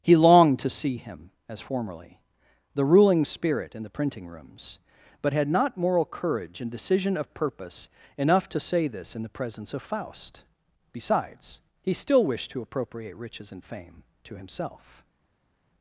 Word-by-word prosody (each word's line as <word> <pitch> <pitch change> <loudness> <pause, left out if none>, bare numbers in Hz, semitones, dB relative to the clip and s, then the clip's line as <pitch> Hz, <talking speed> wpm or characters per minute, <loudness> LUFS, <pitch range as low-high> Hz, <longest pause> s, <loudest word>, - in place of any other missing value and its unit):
He 175 - +8
longed 165 -3 +9
to 135 - -2
see 130 -1 -3
him, 90 -6 -16 0.2
as 110 -2 -10
formerly, 95 -10 -8 0.5
the 140 -1 0
ruling 180 +1 +7
spirit 150 -2 -3
in 110 - -9
the 105 - -12
printing 120 -5 -5
rooms, 80 -5 -14 0.4
but 145 -1 0
had 150 -1 +1
not 240 - +1
moral 175 -2 +1
courage 90 - -5
and 120 -1 -7
decision 190 - 0
of 150 - -6
purpose 115 - -6 0.3
enough 170 +6 +3
to 155 - -3
say 170 +1 0
this 120 - -9
in 115 - -7
the 110 - -9
presence 110 -2 -8
of - - -7
Faust. - - -9 0.5
Besides, - - -3 0.2
he 185 - -1
still 260 - +4
wished - - -4
to 130 - -7
appropriate 115 -1 -8
riches 110 -3 -13
and 95 -2 -15
fame 85 -2 -15 0.2
to - - -15
himself. - - -10
135 Hz, 165 wpm, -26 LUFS, 110-170 Hz, 0.5 s, longed